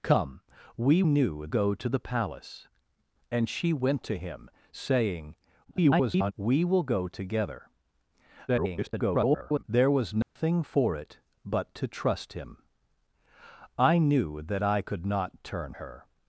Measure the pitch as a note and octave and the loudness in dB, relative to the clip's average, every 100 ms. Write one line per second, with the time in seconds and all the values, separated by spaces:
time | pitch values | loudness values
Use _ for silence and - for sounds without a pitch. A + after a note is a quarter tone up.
0 | - C3+ D2 C2+ _ - - - B2 F3 | 4 2 2 -10 _ -20 -18 -2 4 4
1 | E3+ D3 A#2 D2+ D2+ A2 G2+ G2+ A#2+ B2+ | 4 4 2 0 -2 0 2 0 -2 -4
2 | - B2 F#2 C2 - - - _ _ _ | -4 -4 -4 -6 -14 -20 -20 _ _ _
3 | _ _ _ A#2+ A2+ - E3+ D3+ C3 C#3+ | _ _ _ -2 -2 0 0 2 0 0
4 | - F#2+ F2 C2 A1+ _ _ - - C3 | -4 -6 -6 -10 -14 _ _ -16 0 0
5 | A2 E2+ D#2 - _ _ _ - D#3+ C3+ | 0 -4 -10 -16 _ _ _ 2 4 4
6 | B2 F#3 G3 - G#2 C#3 F3 F#3 C3 G#2+ | 2 2 0 -2 0 2 2 0 0 -2
7 | F2+ - F#2+ A2 F#2 B1 - _ _ _ | -2 -6 -4 -2 -4 -6 -16 _ _ _
8 | _ _ _ - - A#2+ G2 F2 G2+ G2+ | _ _ _ -14 -2 0 0 -4 -6 -2
9 | G2+ F2+ A#2 D3 - D3 - A#2+ C3+ C#3 | 0 2 2 0 -2 -4 0 2 4 2
10 | A2+ G#2+ - - D#3+ F3 D3+ D3 A#2 D2+ | 0 -2 -4 -2 0 0 0 0 0 -2
11 | D#2 - _ _ G2 G#2 - - B2+ - | -8 -18 _ _ -4 -4 -4 -8 -8 -2
12 | B2+ G2 - - B1+ A#1 _ _ _ _ | -2 -2 -6 -12 -12 -16 _ _ _ _
13 | _ _ _ _ - - - - C3 E3+ | _ _ _ _ -20 -20 -14 2 4 6
14 | D3+ C#3+ D#2+ D2+ D#2+ G2+ G2+ G#2 - G2 | 4 4 2 -4 -4 0 2 0 -2 -4
15 | F#2+ G2+ F2+ - - F2+ C#2+ - C2+ B1+ | -2 -2 -2 -8 -8 -6 -6 -10 -12 -14
16 | - _ | -20 _